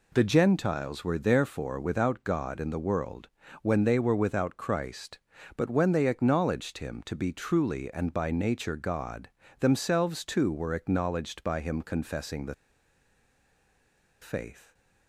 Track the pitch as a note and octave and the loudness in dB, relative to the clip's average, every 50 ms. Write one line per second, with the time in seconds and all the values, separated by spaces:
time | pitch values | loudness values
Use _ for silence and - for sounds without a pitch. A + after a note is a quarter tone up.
0 | _ _ - B2 A#2+ G2+ G#2+ D#3 F3+ G3 F#3+ - - G#2 D#2+ C#2+ C#2 C#2 D2 - | _ _ 2 2 4 6 6 6 6 6 4 2 0 -2 -2 -2 -4 -6 -8 -4
1 | - F2 E2+ D#2+ D2 G#2 A#2+ C3+ C#3 - - - D2 B1+ C2 C#2 C#2+ F2 F2 A2 | -2 -2 -2 0 4 4 4 4 2 0 -4 -6 -6 -4 -6 -4 -2 -2 0 2
2 | A#2 B2 C3 - _ - F2+ D#2 C2+ C2 C2+ - D#2 D#2 D#2 D#2+ D#2+ F#2+ G2+ F2 | 0 0 -2 -2 _ -2 -2 -2 -2 -6 -6 -4 -4 -4 -4 -2 -2 0 0 0
3 | C2 - - A#1+ - _ _ _ - - - - - G#2+ A2 G#2 G#2 A2+ A#2+ B2+ | -2 -4 -10 -14 -16 _ _ _ -20 -20 -20 -4 0 2 4 4 6 4 4 4
4 | A#2+ A#2+ A2+ G#2 G#2+ G2+ - G2+ F2+ F2+ - - - - G#2+ D#2+ C#2 B1+ B1 - | 4 2 2 2 2 0 0 0 -2 -2 -6 -8 -4 -2 -2 -2 -2 -6 -10 -14
5 | - - - _ _ _ _ - - - - - - - A#2 C#3 E3+ F#3 F3 D#3+ | -16 -16 -18 _ _ _ _ -20 -20 -14 -4 -4 -4 0 2 2 4 4 4 4
6 | C#3+ C3 A#2+ - B2 B2 C#3 E3 F#3 C3 E2 B1+ - - - - D#2 C2 A#1 A#1 | 2 2 2 2 4 4 4 4 2 0 -2 -2 -6 -12 -10 -10 -10 -8 -8 -10
7 | - - G#2 D2+ F#2+ F2+ E2+ - - - F3 E3+ D3+ A2 D2+ C2 C2+ - - - | -8 -8 -4 -2 -2 -4 -4 -6 -4 0 2 2 2 2 0 -4 -6 -6 -4 -2
8 | F2 E2+ - F2 E2 D#2+ E2 F2 F#2+ A2 A#2+ - - F2 D#2 D2+ - F#2 F2 D#2 | -2 0 0 0 0 0 0 2 2 0 0 -2 -4 -6 -6 -4 -4 -4 -4 -4
9 | C2 A#1+ A1+ A1+ - - _ _ _ - - _ - C3 C3+ - - - F3 E3+ | -4 -8 -10 -12 -14 -18 _ _ _ -20 -6 _ 4 4 4 4 2 0 2 2
10 | F3 F3 E3 - - - - F3+ C#3 F#2+ D#2 D2 E2 D#2+ E2 E2 _ - F#2 F#2 | 2 0 -4 -8 -10 -4 0 0 2 2 0 -2 -2 -2 -2 -2 _ 0 2 2
11 | F2 F2+ F2 E2+ D#2+ - - - _ E2+ E2 D#2+ D#2 E2+ D#2+ D#2+ D#2 - F2 E2 | 2 0 -2 -2 -4 -6 -12 -6 _ -4 -4 -2 -2 -4 -4 -4 -4 -4 -4 -4
12 | D#2 - D#2+ D#2 D2 - D#2+ D2 C#2 C#2 C#2 _ _ _ _ _ _ _ _ _ | -4 -4 -6 -8 -6 -6 -8 -8 -6 -8 -10 _ _ _ _ _ _ _ _ _
13 | _ _ _ _ _ _ _ _ _ _ _ _ _ _ _ _ _ _ _ _ | _ _ _ _ _ _ _ _ _ _ _ _ _ _ _ _ _ _ _ _
14 | _ _ _ _ - - - D#2+ A#1 A1+ - - - _ _ _ _ _ _ _ | _ _ _ _ -10 -6 -6 -6 -6 -8 -14 -20 -20 _ _ _ _ _ _ _
15 | _ | _